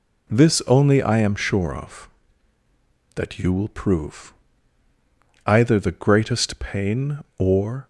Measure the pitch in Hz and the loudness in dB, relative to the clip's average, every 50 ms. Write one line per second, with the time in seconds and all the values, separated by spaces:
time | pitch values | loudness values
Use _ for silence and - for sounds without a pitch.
0 | _ _ _ _ _ _ 107 110 156 165 - - - - 160 139 143 143 139 135 | _ _ _ _ _ _ 4 4 4 4 4 -2 0 2 4 4 4 4 2 2
1 | - - 113 113 107 101 101 - - - - 101 87 73 67 71 - - - - | 2 2 0 2 0 0 -2 -4 -4 -2 -2 -2 -2 -2 -6 -8 -12 -14 -20 -20
2 | - _ _ _ _ _ _ _ _ _ _ _ _ _ _ _ _ _ _ _ | -20 _ _ _ _ _ _ _ _ _ _ _ _ _ _ _ _ _ _ _
3 | _ _ _ - 90 - - - 98 92 90 92 104 107 _ - - 104 95 80 | _ _ _ -8 -8 -8 -8 -4 -2 -2 -2 -2 -4 -6 _ -6 -2 0 0 0
4 | 76 73 - - - - _ _ _ _ _ _ _ _ _ _ _ _ _ _ | -2 -8 -14 -18 -20 -20 _ _ _ _ _ _ _ _ _ _ _ _ _ _
5 | _ _ _ _ _ _ _ _ _ - 104 113 120 120 117 101 - 95 82 _ | _ _ _ _ _ _ _ _ _ 2 2 2 4 4 2 0 0 -2 -6 _
6 | - - 101 107 110 - 123 - - - - _ - - - 98 98 98 107 127 | 2 2 2 2 2 0 -4 -4 -4 -6 -6 _ -10 -8 -6 -4 -4 -4 -4 -4
7 | 135 143 147 143 - _ _ - 95 92 95 95 101 107 123 131 131 | -4 -6 -8 -8 -12 _ _ -2 0 2 2 2 0 -4 -8 -10 -12